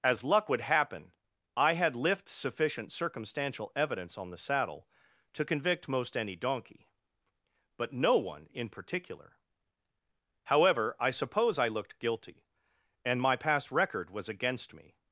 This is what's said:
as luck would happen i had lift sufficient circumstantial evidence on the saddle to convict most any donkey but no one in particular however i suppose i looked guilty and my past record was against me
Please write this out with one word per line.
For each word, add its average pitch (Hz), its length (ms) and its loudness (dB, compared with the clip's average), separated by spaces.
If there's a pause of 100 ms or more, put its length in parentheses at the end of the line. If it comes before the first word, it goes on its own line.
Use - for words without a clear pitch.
as 123 200 2
luck 202 260 2
would 123 140 2
happen 117 520 -2 (440)
i 147 160 6
had 165 220 2
lift 165 340 0
sufficient 143 600 -2
circumstantial 135 840 -6
evidence 123 420 -2
on 92 140 -8
the 87 60 -10
saddle 107 500 -2 (460)
to 151 120 -2
convict 165 440 0
most 131 280 -2
any 104 200 -2
donkey - 560 -6 (840)
but 117 160 -4
no 143 240 4
one 80 360 -2
in 120 160 -6
particular - 680 -10 (1040)
however 143 560 4
i 127 100 2
suppose 196 480 0
i 123 100 2
looked 107 300 -6
guilty 113 480 -4 (580)
and 123 160 0
my 131 160 4
past 147 360 0
record 127 380 0
was 101 180 -6
against 123 440 -4
me 73 260 -20 (140)